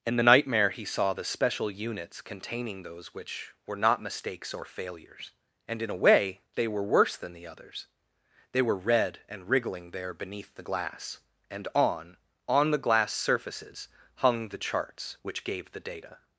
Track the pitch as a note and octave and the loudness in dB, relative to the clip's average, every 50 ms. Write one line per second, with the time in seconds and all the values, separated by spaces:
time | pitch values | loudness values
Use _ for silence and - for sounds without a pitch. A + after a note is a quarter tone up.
0 | _ A#2 A#2+ A#2+ A#2+ A#2+ B2 C3+ D3 C3 B2 A2 G#2 G2 - - G#2 - - - | _ 0 2 6 8 8 8 8 8 4 2 4 2 2 0 -4 -8 -6 0 0
1 | G2+ G2 F#2+ F#2+ F2+ - - - C3+ B2 - - A2+ G#2+ G2 G2 G#2+ A#2 A2+ F#2 | 2 2 0 -2 -4 -6 -2 0 0 0 0 0 -2 -4 -4 -4 -6 -6 -4 -6
2 | E2+ E2+ - - - - G#2 F#2+ - - A#2 A#2+ A#2+ A#2 G2 F#2+ F2 E2+ E2+ E2+ | -8 -10 -12 -16 -12 -12 -12 -10 -10 -8 -6 -6 -6 -6 -8 -8 -10 -12 -12 -12
3 | F2 - _ G2 F2 - - - - - - _ _ - G#2 G2+ G#2+ A2+ A#2 G#2+ | -14 -12 _ -12 -10 -10 -10 -10 -12 -14 -18 _ _ -8 -4 4 4 4 4 4
4 | G#2+ G2+ - - - G#2 F#2+ F2 - - - F2+ D#2+ - - - F#2 F#2 F2+ E2 | 0 -8 -8 -6 -6 -8 -8 -8 -10 -8 -8 -8 -8 -8 -8 -8 -6 -6 -8 -10
5 | - - - - - - _ _ _ _ _ _ _ - A2+ A2 A2+ G#2 G2 F#2 | -14 -20 -16 -16 -16 -16 _ _ _ _ _ _ _ -8 -4 -4 -2 -4 -2 4
6 | A#2 F#3+ A3 B2 G2+ F#2+ F#2 _ _ _ _ C3 A#2 A2+ G#2+ G#2 G2+ G2+ B2 F3+ | 6 6 6 6 4 -2 -6 _ _ _ _ -2 -2 0 0 -2 0 2 4 4
7 | A3 G#3+ - - - F2 F2 E2+ E2+ E2 D#2+ - - D#2 - - - _ _ _ | 4 2 0 -10 -10 -12 -10 -12 -14 -14 -14 -16 -18 -16 -16 -16 -16 _ _ _
8 | _ _ _ _ _ _ _ _ _ _ - B2+ B2+ A#2 G#2 F#2+ F2+ A2 A#2 A2+ | _ _ _ _ _ _ _ _ _ _ 2 2 4 4 2 2 4 4 4 4
9 | G#2 F#2 E2+ - - - G#2+ G2 F2+ F#2+ B2+ C3 A2+ A2+ F#2 F2+ F2 F2 F2+ F#2 | 4 2 -2 -10 -14 -12 -12 -10 0 2 2 4 4 0 -6 -6 -8 -8 -8 -6
10 | F#2 F#2 F2 - - F#2 G2+ G#2 G2 - _ - F2+ F#2+ F#2+ F2+ F2 D#2+ - - | -6 -6 -6 -6 -8 -8 -8 -10 -10 -12 _ -12 -4 -4 -2 -2 -2 -4 -8 -10
11 | - - - - _ _ _ _ _ _ G2 G#2 F#2+ - _ C#3+ C#3 A2 F2 D#2+ | -14 -14 -14 -16 _ _ _ _ _ _ -10 -8 -8 0 _ 4 4 4 2 -4
12 | E2 E2+ F2+ _ _ _ _ _ _ - B2 C#3 D3 D#3 D3+ C#3 B2 A#2+ A2+ A2 | -8 -14 -20 _ _ _ _ _ _ 2 4 4 4 4 2 2 4 4 4 4
13 | G#2+ G#2 - - - - B2+ A#2 - F#2+ - - - - - - - - _ - | 4 2 -2 -4 2 2 2 2 0 -8 -10 -10 -14 -14 -14 -16 -16 -16 _ -20
14 | - _ _ - - B2+ A#2+ A#2 A2+ G#2 G2+ F#2+ - - - F#2 E2+ - _ - | -20 _ _ 2 2 4 4 2 -4 -8 -8 -8 -6 -2 -2 -2 -2 -4 _ -14
15 | - - - _ _ G2+ - - - - G2 F#2 E2+ - - G2 - F#2+ F2 E2 | -14 -14 -14 _ _ -8 -8 -6 -6 -6 -6 -6 -8 -10 -14 -10 -10 -10 -10 -10
16 | - - - - _ _ _ | -12 -16 -20 -20 _ _ _